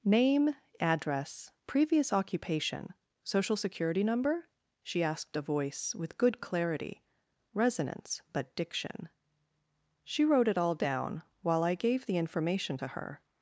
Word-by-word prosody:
"Name, 270 +8 +5 0.2
address, 155 -2 -1 0.2
previous 305 0 +4
occupation, 185 -2 -1 0.3
social 195 +2 +1
security 190 -3 -1
number?" 280 +10 +1 0.3
she 175 -2 -1
asked 155 -1 -3
a 150 - 0
voice 145 -1 -2
with 165 -1 -8
good 245 -2 +3
clarity, 170 -4 -3 0.5
resonance 235 +3 0
but - - -4
diction. 220 -8 -5 0.9
She 300 - +2
wrote 270 -6 +6
it 205 -4 +3
all 170 -1 +2
down 145 +2 -2 0.2
while 165 -1 +3
I 175 +1 +2
gave 240 +7 +1
the 195 -6 0
information 165 -2 -1
to 135 0 -6
her. - - -9
180 Hz, 130 wpm, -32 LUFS, 165-240 Hz, 0.9 s, wrote